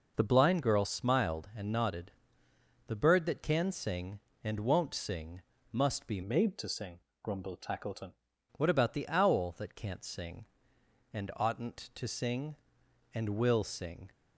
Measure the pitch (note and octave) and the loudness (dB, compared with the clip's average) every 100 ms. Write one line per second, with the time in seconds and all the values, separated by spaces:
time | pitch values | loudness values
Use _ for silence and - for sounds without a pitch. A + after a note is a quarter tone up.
0 | _ - G#2+ B2+ D3+ F3+ A#2 G#2 G2+ - | _ -2 4 6 6 4 4 4 2 -2
1 | A#2+ C3 F#2+ D#2+ F2+ A2 G2+ A2+ A2+ F2+ | 2 2 2 -2 -6 -8 -2 0 0 -2
2 | F2 _ _ _ _ _ _ _ - G#2+ | -10 _ _ _ _ _ _ _ -8 2
3 | D3 F3+ D#3+ C#3+ - D#3 F#3 - - F2+ | 6 6 2 -4 0 2 0 -2 -4 -2
4 | F2+ G2+ _ _ A2 G#2+ A2 E3 D#3+ - | -4 -10 _ _ -4 -2 2 2 2 -6
5 | - F2 D#2+ F2+ _ _ _ A2+ C#3 - | -4 -6 -6 -12 _ _ _ 0 0 0
6 | - G2+ G2 C3+ G#3+ - G2+ - F#2+ F2 | -6 -6 0 2 2 -2 -8 -6 -8 -12
7 | _ _ - F#2+ F#2+ F2+ - G2 G#2+ - | _ _ -6 -4 -6 -8 -6 -6 -6 -8
8 | F#2 _ _ _ _ - D#3+ D3 A#2 C#3+ | -12 _ _ _ _ 0 2 4 2 0
9 | - D#3+ G3 A2+ F2 - G#2+ - G2+ F#2 | -2 4 4 4 0 -6 -10 -6 -8 -6
10 | - - E2+ F2 - _ _ _ _ _ | -8 -8 -8 -10 -16 _ _ _ _ _
11 | _ G#2+ G2 - A2 A2+ A#2 - - - | _ -6 -6 0 0 0 -8 -10 -18 -10
12 | A#2+ - B2 B2 D3+ D3 _ _ _ _ | -8 -4 -2 -2 -6 -10 _ _ _ _
13 | _ A2+ G#2+ G2+ B2 A2+ G2 - F2 E2+ | _ -4 -2 2 4 4 2 -6 -10 -10
14 | F#2 _ _ | -16 _ _